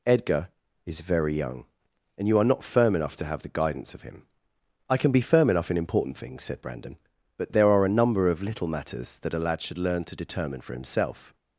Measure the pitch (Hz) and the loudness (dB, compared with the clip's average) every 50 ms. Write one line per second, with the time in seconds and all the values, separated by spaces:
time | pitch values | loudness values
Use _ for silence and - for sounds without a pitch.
0 | _ 123 123 120 - - 80 73 85 - _ _ _ _ _ _ _ 85 78 76 | _ 4 2 2 4 0 -2 -2 -2 -6 _ _ _ _ _ _ _ -10 -10 -10
1 | 80 87 90 82 78 78 76 76 71 64 64 62 - _ _ _ _ _ _ _ | -2 0 0 0 2 0 -2 -2 -4 -6 -8 -12 -16 _ _ _ _ _ _ _
2 | _ _ _ - 101 104 107 104 107 120 131 - - - - 123 120 113 98 82 | _ _ _ -4 0 2 4 4 4 4 2 0 -2 0 2 4 4 4 2 0
3 | 76 73 - - 80 76 78 73 - - _ 80 80 80 73 67 - - - - | -2 -4 -6 -8 -6 -6 -6 -8 -8 -8 _ -2 -2 -2 -2 -4 -8 -10 -12 -12
4 | - - - - _ _ _ _ _ _ _ _ _ _ _ _ _ _ 131 131 | -16 -16 -18 -18 _ _ _ _ _ _ _ _ _ _ _ _ _ _ 0 2
5 | - 147 127 131 123 - - 165 156 120 92 87 82 - 87 85 82 - - 101 | 2 4 4 4 4 6 6 6 6 6 4 2 0 0 -2 -2 -2 0 0 0
6 | 67 67 67 - 58 64 65 64 - - - - - 64 62 57 55 58 - _ | 0 0 -8 -10 -12 -14 -12 -10 -8 -8 -8 -8 -8 -12 -12 -10 -12 -14 -16 _
7 | _ _ _ _ _ _ _ - 92 - - 107 104 104 104 101 98 95 104 117 | _ _ _ _ _ _ _ -8 -8 0 4 4 6 6 6 6 4 4 4 2
8 | 117 120 113 98 92 90 85 80 98 101 110 - 90 82 78 73 71 - - 58 | 2 2 2 2 2 2 2 0 -4 -6 -4 -4 -4 -4 -4 -6 -6 -8 -8 -8
9 | 62 - - - - 82 82 82 82 82 80 80 - - 78 87 90 90 90 87 | -8 -8 -10 -8 -6 -6 -4 -2 -2 -2 -4 -4 -6 -8 -6 -4 -2 -2 -2 -2
10 | 85 - - - 87 - - 95 80 71 67 64 - - 64 64 - - - 110 | -4 -8 -8 -10 -10 -8 -6 -6 -4 -6 -6 -10 -10 -10 -12 -8 -6 -2 -2 -2
11 | 95 65 62 - - - _ _ _ _ _ | -2 -2 -4 -14 -20 -20 _ _ _ _ _